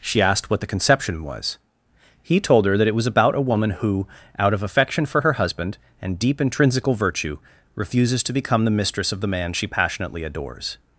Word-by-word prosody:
She - - +1
asked - - +2
what - - 0
the - - -9
conception 80 - +2
was. 75 - -6 0.6
He 175 +3 +1
told 110 - +5
her 100 0 +3
that 110 0 +4
it 110 - +1
was 115 +1 0
about 125 - +4
a - - -1
woman 110 -5 +1
who, 95 +1 -3 0.3
out 100 +1 +3
of 105 - -3
affection 135 - +1
for 150 +1 +1
her 155 0 +3
husband, - - -3 0.2
and 90 -2 -6
deep 135 - 0
intrinsical 130 -1 +2
virtue, 90 -8 -2 0.4
refuses 125 0 +1
to - - 0
become 125 -4 0
the 115 - +2
mistress 100 -1 0
of 100 - -7
the 105 - -3
man 90 -2 -3
she 90 - -2
passionately 85 -1 -3
adores. 75 -2 -8
110 Hz, 200 wpm, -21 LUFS, 95-130 Hz, 0.6 s, told